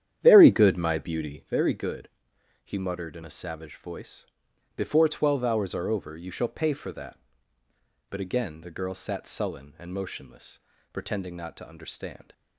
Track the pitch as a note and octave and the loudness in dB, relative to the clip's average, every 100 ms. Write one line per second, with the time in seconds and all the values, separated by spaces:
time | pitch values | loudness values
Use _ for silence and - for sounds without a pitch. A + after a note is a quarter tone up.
0 | _ _ D#3+ G#3 D3+ G2+ G#2 F2 E2 D#2+ | _ _ 10 12 12 10 6 6 0 -2
1 | D#2+ D#2+ D2+ D2 _ B2+ E3 G#2 F#2 C2+ | -2 -4 -4 -10 _ -2 0 -2 -6 -6
2 | - _ _ _ _ _ _ G2 F#2 E2+ | -14 _ _ _ _ _ _ -6 -4 -4
3 | E2 D#2+ D#2+ - F2 D#2 D#2 - F2 E2+ | -8 -10 -12 -10 -8 -10 -12 -14 -12 -10
4 | - - - _ _ _ _ - G2+ D#3 | -12 -16 -18 _ _ _ _ -8 0 2
5 | D#3+ - D3 C#3+ A#2+ A2+ F#2+ F#2 F#2 G#2+ | 2 2 0 0 0 0 -2 -4 -2 -4
6 | - D#2 F2+ - A#2+ - D#3+ C#3+ F#2+ D#2 | -4 -12 -10 -4 -6 -2 -2 -2 -8 -10
7 | C2+ - _ _ _ _ _ _ _ _ | -12 -14 _ _ _ _ _ _ _ _
8 | _ F#2+ F#2 A#2+ G2 D#2 F2 E2 F#2 F#2+ | _ -8 -4 -4 -4 -10 -12 -6 -6 -4
9 | - G2 - - G2+ D2+ C#2 - F2 F#2+ | -6 -6 -8 -4 -4 -4 -14 -14 -8 -6
10 | F#2+ - B1+ A#1 - - _ _ _ - | -6 -10 -14 -18 -18 -18 _ _ _ -12
11 | - G2+ F2+ F2 E2 - - E2 D#2+ - | -6 -6 -6 -8 -10 -12 -16 -14 -14 -10
12 | F2+ - - - _ | -10 -12 -20 -20 _